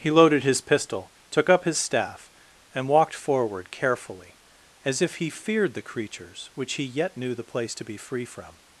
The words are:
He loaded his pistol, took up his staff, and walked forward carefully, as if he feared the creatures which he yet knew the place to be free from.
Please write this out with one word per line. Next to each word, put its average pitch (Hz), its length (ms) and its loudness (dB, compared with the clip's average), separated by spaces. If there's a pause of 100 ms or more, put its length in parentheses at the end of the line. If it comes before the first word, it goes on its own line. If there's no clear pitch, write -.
He 156 80 0
loaded 151 340 8
his 135 180 2
pistol, - 500 0 (180)
took - 180 2
up 180 160 6
his 160 140 -2
staff, - 540 -4 (420)
and 131 160 -6
walked 151 240 4
forward 110 560 -2
carefully, 117 680 -4 (440)
as 135 160 -2
if 180 180 -2
he 165 120 -4
feared 208 460 -2
the 107 80 -8
creatures - 720 -12
which 135 180 -8
he 151 100 -6
yet 139 340 -6
knew 123 180 -6
the 117 80 -10
place 117 320 -6
to 117 100 -12
be 107 120 -12
free 123 280 -8
from. 82 360 -18 (200)